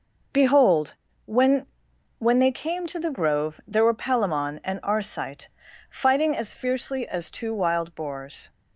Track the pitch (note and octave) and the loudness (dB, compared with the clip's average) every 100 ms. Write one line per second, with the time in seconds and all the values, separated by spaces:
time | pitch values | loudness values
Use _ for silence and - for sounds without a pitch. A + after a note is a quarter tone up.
0 | _ _ _ C#4 C4 C#4+ A#3 D#3+ D3+ - | _ _ _ 2 4 6 6 4 0 -12
1 | _ _ - A3 C4 C#4 - _ _ _ | _ _ -2 2 4 2 -2 _ _ _
2 | _ _ A3+ B3 C4 B3+ D#4+ F4 F4 F4 | _ _ 2 4 2 0 -6 -4 -6 -4
3 | D#4+ A#3+ D#3 D3 D#3 - - G#3+ A3+ A3+ | -4 0 0 0 -2 -6 -4 2 2 2
4 | B3 B3 F#3+ D3+ C#3+ D3+ - D3+ - G#3+ | -2 0 0 0 -2 -4 -6 -4 -2 -2
5 | G3+ - C3+ C#3+ - _ - - - - | -2 -4 -6 -10 -18 _ -20 -20 -20 0
6 | C4 C#4 D#4 C#4+ A3+ - B3+ B3+ - C4+ | 2 2 2 0 -6 -4 -4 -2 -4 -6
7 | - F3 - - A3+ A3 E3+ E3+ E3+ - | -4 -6 -6 -6 -6 -2 0 0 -4 -8
8 | D3+ C3+ C#3 - - _ _ | -8 -8 -10 -12 -14 _ _